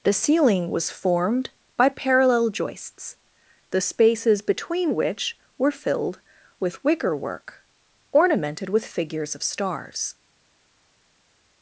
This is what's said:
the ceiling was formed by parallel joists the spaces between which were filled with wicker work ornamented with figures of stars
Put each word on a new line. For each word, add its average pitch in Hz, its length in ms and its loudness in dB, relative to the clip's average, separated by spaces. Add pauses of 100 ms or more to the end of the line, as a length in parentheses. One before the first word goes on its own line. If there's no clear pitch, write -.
the 202 100 2
ceiling 220 580 2
was - 180 -2
formed 185 600 0 (260)
by 262 120 4
parallel 254 600 2
joists - 680 -8 (540)
the 185 120 0
spaces 220 580 2
between 320 560 -2
which 156 420 -4 (200)
were 285 140 2
filled 151 480 -4 (400)
with 175 240 -4
wicker 269 320 0
work - 500 -10 (460)
ornamented 202 580 2
with 214 160 0
figures 156 480 -6
of 160 100 -8
stars - 720 -6 (1500)